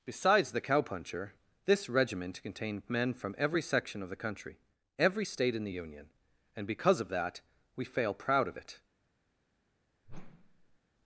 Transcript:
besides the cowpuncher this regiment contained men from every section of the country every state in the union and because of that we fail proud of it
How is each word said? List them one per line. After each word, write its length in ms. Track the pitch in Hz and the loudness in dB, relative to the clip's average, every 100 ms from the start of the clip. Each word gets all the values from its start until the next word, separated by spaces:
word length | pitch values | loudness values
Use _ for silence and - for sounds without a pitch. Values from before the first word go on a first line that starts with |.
besides 480 | - - 185 208 156 | -8 2 6 6 4
the 100 | 113 | -2
cowpuncher 720 | - 143 - 90 - 85 98 _ _ _ | 4 2 2 -6 -6 -6 -8 _ _ _
this 220 | - 196 - | 2 2 4
regiment 540 | 123 123 95 90 92 | 2 2 0 -4 -6
contained 400 | 110 - 110 101 - | -10 -6 -4 -4 -2
men 260 | 117 123 | 0 0
from 220 | 123 101 - | -2 -6 -2
every 240 | 147 165 | 0 0
section 400 | - 127 - 107 | 2 0 0 -8
of 80 | 92 | -8
the 60 | |
country 420 | 95 110 95 - - _ _ _ - | -6 -6 -6 -12 -14 _ _ _ 0
every 280 | 175 202 | 2 2
state 320 | 202 - 127 113 | -6 0 0 2
in 100 | 104 | -4
the 80 | |
union 400 | 90 82 73 71 _ _ _ _ | -6 -8 -12 -18 _ _ _ _
and 120 | - 101 | -8 -6
because 340 | 107 175 160 | 2 4 4
of 80 | 95 | 2
that 320 | 90 87 - _ _ _ | -2 -2 -6 _ _ _
we 80 | - | -8
fail 300 | 123 - 110 | -4 -2 -2
proud 340 | 95 - 139 104 | -2 2 2 2
of 120 | - | -6
it 240 | - - _ _ _ _ _ _ _ _ _ _ _ _ - - - - - _ _ _ _ _ | -16 -20 _ _ _ _ _ _ _ _ _ _ _ _ -12 -10 -10 -16 -20 _ _ _ _ _